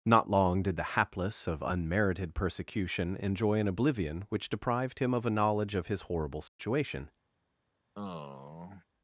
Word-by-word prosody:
Not 115 -1 +7
long 95 -2 +4
did 95 -3 -1
the 85 - -3
hapless 95 +4 +1
of 80 -4 -3
unmerited 90 0 0
persecution 90 0 -2
enjoy 105 +2 +1
an 105 - +2
oblivion 95 - 0
which 105 - -3
deprived 125 +4 -2
him 130 -2 +2
of 120 -1 0
a - - +3
knowledge 105 -1 +2
of 90 -2 -2
his 100 - -2
horrible 80 -5 -4
situation. - - -3
100 Hz, 140 wpm, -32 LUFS, 90-110 Hz, -, Not